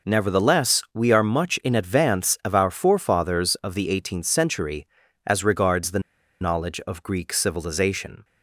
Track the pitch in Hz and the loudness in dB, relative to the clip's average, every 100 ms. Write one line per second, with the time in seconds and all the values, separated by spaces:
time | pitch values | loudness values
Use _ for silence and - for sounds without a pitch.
0 | 95 107 98 95 110 175 127 - - 110 | 2 0 2 2 2 2 2 -2 -4 -2
1 | 117 110 107 127 175 - 131 120 90 123 | 4 4 4 0 -2 -2 0 0 2 0
2 | 156 98 - - - 98 95 - 180 202 | 2 0 -2 -4 0 2 2 2 2 2
3 | - 90 85 87 90 - 101 90 90 95 | 2 0 2 0 0 -2 -4 -4 -2 -2
4 | - 90 82 - 160 - 76 76 - _ | -4 -6 -2 0 0 -2 -6 -6 -12 _
5 | _ _ - 101 101 101 92 90 87 98 | _ _ -2 0 2 2 2 0 -2 -4
6 | - _ _ _ 87 85 87 - - 92 | -6 _ _ _ -2 -2 -4 -8 -10 -10
7 | - 92 85 - 101 82 82 78 98 95 | -4 -6 -4 -2 -2 -2 -6 0 0 0
8 | - 80 - _ | -10 -16 -20 _